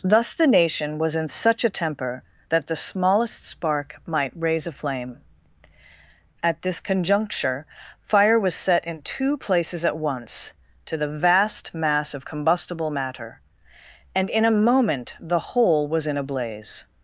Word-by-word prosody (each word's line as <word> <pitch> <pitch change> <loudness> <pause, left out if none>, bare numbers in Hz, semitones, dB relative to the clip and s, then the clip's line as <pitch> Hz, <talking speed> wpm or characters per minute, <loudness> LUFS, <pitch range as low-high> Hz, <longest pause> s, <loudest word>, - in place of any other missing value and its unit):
Thus 220 +5 +4
the 325 - +3
nation 155 - +2
was 160 0 +1
in 160 -1 -2
such 230 - +2
a 235 - +3
temper 135 - -3 0.3
that 165 -2 +1
the 165 - -3
smallest 195 +7 +3
spark 150 -2 -3
might 150 -5 -1
raise 165 -2 0
a 170 - -5
flame. 130 -4 -7 1.2
At 165 -1 -1
this 185 -2 -1
conjuncture 190 -7 -1 0.4
fire 215 +2 +5
was 190 -5 +2
set 175 -2 +4
in 160 -3 -8
two 275 - -2
places 175 - -1
at 170 - +1
once 140 -7 0 0.3
to 160 - -4
the 150 -1 -2
vast 180 +7 +1
mass 150 -2 +1
of 135 - -11
combustible 160 +1 -1
matter; 130 -5 -7 0.7
and 190 0 0
in 220 +1 +2
a 225 - +4
moment 220 - +1
the 170 +1 -1
whole 165 -12 +1
was 155 0 -2
in 145 - -2
a 140 - -3
blaze. 115 -6 -3
160 Hz, 155 wpm, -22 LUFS, 150-190 Hz, 1.2 s, fire